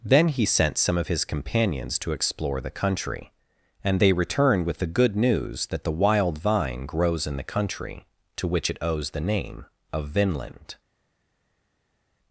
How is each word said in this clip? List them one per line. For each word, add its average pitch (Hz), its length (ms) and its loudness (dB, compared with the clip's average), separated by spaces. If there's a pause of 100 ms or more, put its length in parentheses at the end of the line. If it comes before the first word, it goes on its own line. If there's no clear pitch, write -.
Then 143 260 6
he 127 160 2
sent 80 340 2
some - 180 2
of 85 100 -2
his 82 180 0
companions 76 720 -2
to - 120 -4
explore 71 480 -2
the 67 120 -6
country, 87 600 -4 (520)
and 95 160 2
they 98 140 6
returned 90 520 2
with 82 140 -4
the 90 80 0
good 107 280 2
news 80 520 0
that - 160 -4
the 78 80 -2
wild 90 480 2
vine 78 480 -2
grows 82 400 0
in 71 100 -4
the 69 60 -6
country, - 640 -6 (300)
to 92 100 -2
which 85 240 0
it 82 120 -4
owes 80 300 -2
the 76 100 -4
name 71 440 -4 (260)
of 76 180 -4
Vinland. 85 680 -2 (1600)